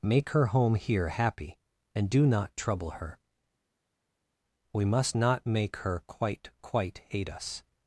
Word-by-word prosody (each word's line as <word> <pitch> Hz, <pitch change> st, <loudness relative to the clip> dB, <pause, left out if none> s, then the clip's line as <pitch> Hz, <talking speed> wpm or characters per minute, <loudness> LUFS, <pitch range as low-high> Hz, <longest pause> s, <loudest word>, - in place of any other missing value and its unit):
Make 130 Hz, +9 st, +3 dB
her 150 Hz, -4 st, +4 dB
home 120 Hz, -2 st, +4 dB
here 95 Hz, -4 st, 0 dB
happy, 115 Hz, -6 st, -2 dB, 0.3 s
and 100 Hz, -2 st, -1 dB
do 135 Hz, +6 st, +6 dB
not 105 Hz, -7 st, +2 dB
trouble 90 Hz, -8 st, -3 dB
her. -, -, -11 dB, 1.5 s
We 105 Hz, -, +1 dB
must 125 Hz, +6 st, +2 dB
not 120 Hz, +2 st, +2 dB
make 110 Hz, -3 st, 0 dB
her 90 Hz, -3 st, -4 dB
quite -, -, -5 dB
quite -, -, -3 dB
hate 100 Hz, -1 st, -4 dB
us!" -, -, -8 dB
110 Hz, 145 wpm, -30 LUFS, 100-125 Hz, 1.5 s, do